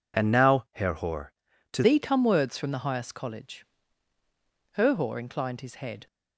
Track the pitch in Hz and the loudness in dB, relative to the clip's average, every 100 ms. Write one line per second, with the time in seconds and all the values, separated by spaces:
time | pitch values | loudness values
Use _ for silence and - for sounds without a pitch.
0 | _ - 107 120 135 135 - - 95 85 | _ 0 2 6 6 4 0 -2 -2 0
1 | 87 78 71 _ _ _ _ - 196 294 | -4 -4 -8 _ _ _ _ 2 4 2
2 | - 277 240 180 131 - 143 139 143 127 | 0 0 2 2 0 -4 -6 -4 -4 -6
3 | 123 - 127 110 - - _ _ _ _ | -8 -10 -10 -10 -14 -20 _ _ _ _
4 | _ _ _ _ _ _ _ - 247 226 | _ _ _ _ _ _ _ 0 2 2
5 | 120 117 120 - 127 123 123 - 131 110 | -2 -4 -8 -6 -6 -6 -12 -10 -10 -10
6 | - _ _ | -16 _ _